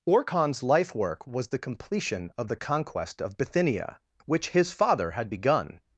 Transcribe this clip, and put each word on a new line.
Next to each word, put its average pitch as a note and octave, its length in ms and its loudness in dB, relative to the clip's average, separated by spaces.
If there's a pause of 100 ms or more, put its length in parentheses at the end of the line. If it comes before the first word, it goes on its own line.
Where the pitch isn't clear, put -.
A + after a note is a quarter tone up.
Orkhan's E3+ 540 2
life D#3 320 2
work F#2 320 -2
was B2+ 220 -6
the C3+ 120 -2
completion G#2+ 720 -6
of A#2+ 120 -6
the A2+ 80 -2
conquest - 680 -4
of G2 160 -6
Bithynia, C#3 640 0 (260)
which - 240 -2
his F3 220 4
father C3 400 2
had A2 180 -6
begun. G2+ 540 0 (160)